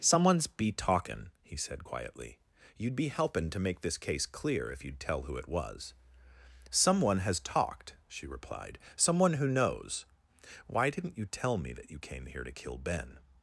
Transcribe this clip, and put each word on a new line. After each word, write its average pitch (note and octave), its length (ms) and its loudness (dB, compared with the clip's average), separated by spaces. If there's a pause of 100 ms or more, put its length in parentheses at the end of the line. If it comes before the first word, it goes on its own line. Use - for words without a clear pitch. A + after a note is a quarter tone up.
"Someone's F3 440 6
be A2 240 0
talkin'," E2+ 580 0 (140)
he - 120 -12
said - 300 -6
quietly. A#1+ 560 -10 (380)
"You'd B2 180 -2
be D3 140 0
helpin' F2 420 0
to G2 80 -4
make F#2 220 0
this E2+ 160 -2
case - 300 -2
clear C2 440 -2
if - 140 -10
you'd C2+ 160 -10
tell C#2 220 -2
who C#2 140 -6
it B1 120 -8
was." A#1+ 440 -4 (760)
"Someone D3 480 6
has F#2 220 0
talked," - 560 -2 (100)
she - 180 -12
replied; G#1 540 -10 (160)
"someone F3 400 4
who C#3 140 2
knows. - 560 0 (600)
Why B2+ 220 2
didn't F3 280 -6
you A2 80 -4
tell B2 320 -2
me B1+ 160 -4
that - 180 -14
you - 80 -10
came B1+ 280 -10
here B1+ 180 -10
to B1 80 -10
kill B1+ 240 -10
Ben? D#2 420 -6 (240)